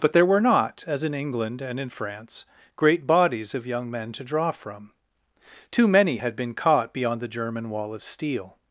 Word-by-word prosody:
But 150 Hz, -, +3 dB
there 170 Hz, 0 st, +8 dB
were 195 Hz, +2 st, +4 dB
not, 245 Hz, 0 st, +3 dB
as 145 Hz, -1 st, -2 dB
in 155 Hz, -2 st, -1 dB
England 125 Hz, -4 st, -4 dB
and 130 Hz, -1 st, -6 dB
in 135 Hz, -2 st, -6 dB
France, 110 Hz, -1 st, -8 dB, 0.3 s
great 155 Hz, +2 st, +4 dB
bodies 160 Hz, -, +3 dB
of 125 Hz, -2 st, -6 dB
young 120 Hz, -1 st, -4 dB
men 115 Hz, -1 st, -7 dB
to 135 Hz, -, -9 dB
draw 155 Hz, +5 st, -1 dB
from. 105 Hz, -5 st, -15 dB, 0.8 s
Too 235 Hz, -2 st, +5 dB
many 190 Hz, -, +5 dB
had 120 Hz, -1 st, -4 dB
been 120 Hz, -2 st, -5 dB
caught 155 Hz, +2 st, +2 dB
beyond 120 Hz, -3 st, -2 dB
the 120 Hz, -, -5 dB
German 115 Hz, 0 st, -6 dB
wall 105 Hz, 0 st, -6 dB
of 110 Hz, -, -10 dB
steel. 125 Hz, -, -5 dB
125 Hz, 200 wpm, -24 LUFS, 115-155 Hz, 0.8 s, there